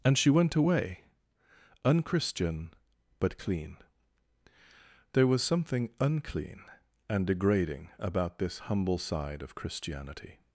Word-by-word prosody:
And 130 Hz, +1 st, +6 dB
she 145 Hz, -, +7 dB
went 165 Hz, +3 st, +6 dB
away, 155 Hz, -, +2 dB, 0.8 s
unchristian 95 Hz, -, +1 dB, 0.5 s
but -, -, 0 dB
clean. 80 Hz, -5 st, -5 dB, 1.4 s
There 130 Hz, -1 st, +7 dB
was 130 Hz, -1 st, +4 dB
something 130 Hz, -9 st, 0 dB
unclean 145 Hz, +3 st, -2 dB, 0.4 s
and 95 Hz, -2 st, +1 dB
degrading 95 Hz, -5 st, +1 dB
about 90 Hz, -1 st, -2 dB
this 90 Hz, -2 st, -3 dB
humble 95 Hz, -4 st, -1 dB
side 75 Hz, -4 st, -5 dB
of -, -, -12 dB
Christianity. 70 Hz, 0 st, -8 dB
100 Hz, 110 wpm, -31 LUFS, 85-140 Hz, 1.4 s, she